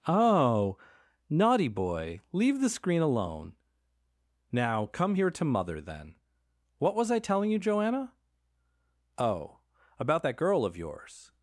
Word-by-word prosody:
"Oh, 135 - +4 0.5
naughty 200 - +4
boy, 85 -6 -5
leave 265 +9 +2
the 255 - +3
screen 175 -6 0
alone. 90 - -2 1.0
Now, 115 -3 0
come 180 - -1
here 190 -1 +2
to 175 - -5
mother, 95 - -2
then. 75 +1 -15 0.6
What 195 - +1
was 235 +1 0
I 235 - +3
telling 205 -1 0
you, 215 - +2
Joanna? 220 +6 -1 1.1
Oh, - - -3 0.4
about - - 0
that - - -2
girl - - +2
of 85 - -6
yours. 85 -1 -14
165 Hz, 130 wpm, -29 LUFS, -, 1.1 s, Oh